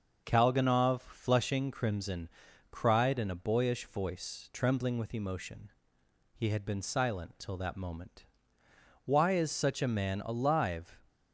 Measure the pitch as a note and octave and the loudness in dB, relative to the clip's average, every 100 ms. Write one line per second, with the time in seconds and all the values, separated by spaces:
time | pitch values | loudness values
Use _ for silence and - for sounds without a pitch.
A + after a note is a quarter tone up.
0 | _ _ - - B2+ B2+ C3 B2 B2+ B2+ | _ _ 2 4 6 4 2 4 4 0
1 | - - - B2 - C3+ C3+ - A2 G2+ | -6 -8 2 2 4 -2 -2 -2 -2 -2
2 | G2 F2 E2+ - - - _ - A#2+ A2 | -4 -6 -8 -14 -20 -20 _ 0 4 4
3 | B2+ C3 G2+ F2+ G#2+ A#2 B2 A#2+ - G#2 | 4 0 -2 -4 0 2 2 -2 -6 -4
4 | F#2 F2+ - - - - B2+ C3 B2 A#2+ | -4 -4 -12 -14 -16 -2 0 2 0 -2
5 | A2 A2+ G2 F#2 - G2 G2+ _ _ _ | -4 -4 -4 -6 -8 -14 -18 _ _ _
6 | _ _ _ _ A2+ G#2 G2+ G2+ - C3+ | _ _ _ _ -2 -2 -2 -4 -2 0
7 | B2+ F#2+ E2 - - F#2 F#2 - F2+ E2 | 0 -2 -8 -12 -8 -4 -4 -4 -6 -6
8 | E2 - - _ _ _ _ - - _ | -10 -18 -20 _ _ _ _ -20 -20 _
9 | - C#3+ F3 F#3 D#3+ - C#3+ - B2+ A2 | 0 2 4 2 0 0 -2 0 0 0
10 | F#2+ G2 A#2 A#2+ C3+ D#3+ A2 E2+ E2 - | 0 -2 -4 -2 2 2 0 -4 -8 -20
11 | _ _ _ | _ _ _